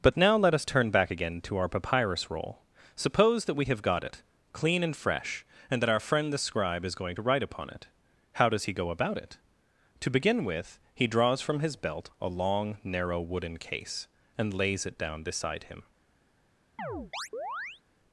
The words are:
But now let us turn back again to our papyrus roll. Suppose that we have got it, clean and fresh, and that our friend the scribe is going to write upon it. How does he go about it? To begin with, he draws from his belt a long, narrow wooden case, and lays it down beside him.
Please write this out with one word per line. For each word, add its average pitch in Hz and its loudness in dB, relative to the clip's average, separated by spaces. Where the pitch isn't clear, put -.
But 147 4
now 196 8
let 185 6
us 143 0
turn 120 2
back 98 4
again 85 -4
to 101 -4
our 90 0
papyrus 101 0
roll. - -8
Suppose 226 4
that 156 -2
we 139 0
have 120 -2
got 90 0
it, - -12
clean 175 0
and 160 -2
fresh, - -4
and 123 0
that 117 4
our 110 4
friend 151 0
the 139 -2
scribe 87 -2
is 90 -4
going 87 -6
to 107 -8
write 127 2
upon - -8
it. - -16
How 120 6
does 107 0
he 101 -4
go 90 -2
about 147 0
it? - -12
To 139 -2
begin 180 2
with, 82 -4
he 123 2
draws 120 4
from 151 -2
his 151 -2
belt 156 -6
a 92 -2
long, 101 -2
narrow 90 -2
wooden 82 -4
case, - -10
and 107 0
lays 95 0
it 90 -8
down 78 -6
beside 80 -6
him. - -16